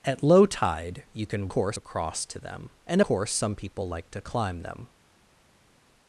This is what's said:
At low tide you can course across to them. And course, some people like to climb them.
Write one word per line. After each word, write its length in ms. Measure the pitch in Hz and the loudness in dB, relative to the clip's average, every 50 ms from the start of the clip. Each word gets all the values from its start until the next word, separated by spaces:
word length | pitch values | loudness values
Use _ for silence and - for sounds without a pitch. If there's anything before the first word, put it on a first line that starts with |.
| - | -2
At 200 | 139 131 - - | -2 -2 2 6
low 240 | 143 170 190 202 | 8 10 10 8
tide 560 | 196 - - - 92 80 80 82 85 92 - - - - | 6 4 0 0 0 0 -2 -6 -8 -10 -12 -16 -14 -8
you 140 | 113 107 | -8 -6
can 240 | - - 104 98 | -4 -4 -4 -4
course 320 | 92 - 127 98 98 - | -2 0 0 0 0 -2
across 500 | - _ - - 95 82 80 - - - | -6 _ -8 -6 -4 -4 -4 -4 -8 -10
to 120 | - - - | -10 -12 -14
them. 320 | - 90 90 92 - - - _ _ | -12 -12 -12 -12 -14 -16 -18 _ _
And 140 | - 175 185 | 0 4 4
course, 320 | 202 - 123 90 104 - | 4 4 4 0 0 -2
some 220 | - - 123 107 104 | -2 -2 -2 -2 -2
people 320 | - - 95 _ - 98 | -4 -8 -10 _ -6 -6
like 240 | 90 85 82 - _ | -6 -6 -8 -10 _
to 100 | - 104 | -14 -12
climb 420 | - - - 123 110 95 90 85 | -10 -6 -4 -2 -2 -2 -4 -8
them. 260 | 82 - - - 120 - _ _ _ _ _ _ _ _ _ _ _ _ _ _ _ _ _ _ _ _ _ _ _ | -10 -12 -12 -12 -16 -18 _ _ _ _ _ _ _ _ _ _ _ _ _ _ _ _ _ _ _ _ _ _ _